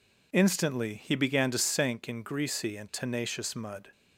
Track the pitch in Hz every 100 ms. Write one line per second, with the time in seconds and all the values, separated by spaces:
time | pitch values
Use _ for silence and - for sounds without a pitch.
0 | _ _ _ 175 190 - 156 127 113 104
1 | - 139 131 139 131 123 - - 135 117
2 | - 117 110 143 143 - 113 104 104 -
3 | 127 120 117 - - 127 110 101 - _
4 | _